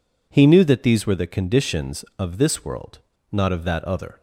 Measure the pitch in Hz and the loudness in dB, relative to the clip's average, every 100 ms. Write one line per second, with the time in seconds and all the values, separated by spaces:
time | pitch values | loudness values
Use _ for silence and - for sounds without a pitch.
0 | _ _ _ 143 143 175 160 127 123 113 | _ _ _ 4 6 6 6 2 2 0
1 | 107 90 87 - 92 123 - 82 67 71 | 0 -4 -4 -6 -2 -2 -2 -6 -8 -12
2 | - - 92 92 151 - - 62 - - | -16 -10 -8 -2 -2 -2 -10 -12 -14 -20
3 | _ _ _ 104 95 90 87 82 - 92 | _ _ _ -4 -2 -2 -4 -6 -4 -8
4 | 82 - | -8 -16